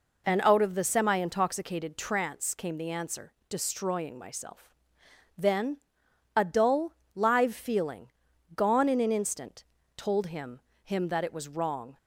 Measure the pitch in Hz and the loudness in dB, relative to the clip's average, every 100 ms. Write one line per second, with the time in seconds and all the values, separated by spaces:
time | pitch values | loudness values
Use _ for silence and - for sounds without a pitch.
0 | _ _ - 185 214 208 202 185 180 226 | _ _ 0 2 6 6 4 0 0 2
1 | 214 190 175 196 185 - - 175 160 151 | 2 2 0 0 -2 -2 -6 -6 -6 -8
2 | - 202 165 139 - - 180 156 165 170 | -4 -2 -2 -4 -6 -4 -6 -6 -6 -6
3 | 165 - - _ _ 185 - - 190 180 | -6 -10 -12 _ _ -4 -4 -2 -2 -2
4 | 151 127 92 - - - _ _ _ _ | -4 -10 -12 -10 -12 -18 _ _ _ _
5 | _ - _ - 196 190 240 294 _ _ | _ -20 _ 0 2 2 -2 -6 _ _
6 | _ _ _ 220 190 220 226 285 330 _ | _ _ _ 0 2 4 4 4 0 _
7 | _ 190 220 240 247 214 - 214 156 110 | _ 0 2 4 2 0 -2 0 0 -6
8 | 120 _ _ _ _ 170 202 240 277 254 | -18 _ _ _ _ 0 4 4 4 4
9 | 226 214 202 - 127 - _ _ _ - | 2 2 0 -4 -10 -16 _ _ _ -8
10 | - 202 185 160 131 123 _ _ - 196 | 0 0 0 -8 -10 -14 _ _ -6 -2
11 | 175 170 170 160 147 147 165 139 120 143 | 0 -2 -2 -6 -8 -4 -2 -2 -8 -18